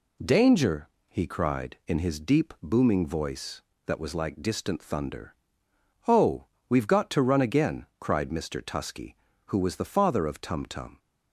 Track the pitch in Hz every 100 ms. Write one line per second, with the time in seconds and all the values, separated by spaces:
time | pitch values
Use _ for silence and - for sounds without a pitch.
0 | _ _ 85 175 262 226 120 76 - _
1 | _ - 82 - 80 67 64 - - 80
2 | 90 76 78 147 - - 78 113 127 92
3 | 80 80 73 67 - - _ _ - -
4 | 78 85 80 69 92 107 - 85 - 76
5 | 69 60 - _ _ _ _ _ _ _
6 | - 233 127 65 - _ _ 127 107 196
7 | - - 127 139 127 139 143 65 - _
8 | - 80 69 82 - 64 - 78 - -
9 | 55 _ _ _ - 104 90 - 98 196
10 | 196 120 78 71 - 80 65 - 62 -
11 | _ _ _